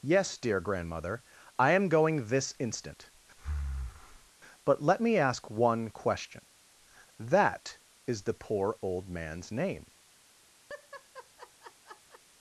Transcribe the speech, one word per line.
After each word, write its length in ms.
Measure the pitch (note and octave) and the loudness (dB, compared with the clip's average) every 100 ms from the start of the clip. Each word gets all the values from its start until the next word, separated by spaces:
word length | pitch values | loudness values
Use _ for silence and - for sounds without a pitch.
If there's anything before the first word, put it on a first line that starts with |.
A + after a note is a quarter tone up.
'Yes, 360 | C3 F#3+ F#3 - | 4 2 2 -4
dear 200 | A#2+ G2 | 0 0
grandmother, 640 | F2+ F#2+ E2+ E2 E2 A2 - - - - | 0 -4 -4 -6 -6 -8 -12 -20 -10 2
I 140 | C3 | 4
am 140 | F3+ G3 | 4 4
going 380 | D#3 D#3+ D#3 | 4 4 2
this 300 | G#2+ C3 - - | 0 0 -2 -6
instant. 540 | B2 - - - - - _ - - D2 C#2 C2+ B1 - - - - _ - - | -6 -6 -12 -16 -20 -20 _ -14 -6 -4 -4 -6 -8 -12 -20 -20 -20 _ -20 -4
But 160 | - C3+ | 2 2
let 200 | D3 G3+ | 4 2
me 180 | A#3 G#3+ | 4 4
ask 320 | C#3 A#2+ - | 2 0 -6
one 400 | G#2+ A#2 A2+ A2 | 2 4 4 -4
question: 560 | - A#2 F#2+ - - _ _ _ _ _ - - - | -2 -2 -2 -6 -16 _ _ _ _ _ -20 -20 -14
That 640 | A2+ F3+ D3+ F2 - - _ _ - | 2 4 4 0 -14 -18 _ _ -6
is 160 | A2 | -4
the 120 | A2+ | -4
poor 440 | G#2+ - G#2 F#2+ - | -6 -2 0 0 -2
old 280 | G2 F2+ F#2+ | -4 -4 -6
man's 400 | E2+ D#2+ E2 F2 | -8 -8 -10 -8
name?' 380 | G#2+ F#3 A2+ - _ _ _ _ _ _ _ _ D5 _ C#5 _ C5 - _ A#4 _ - _ - - _ C5 _ _ | -6 -4 -6 -14 _ _ _ _ _ _ _ _ -18 _ -20 _ -20 -20 _ -20 _ -20 _ -20 -20 _ -20 _ _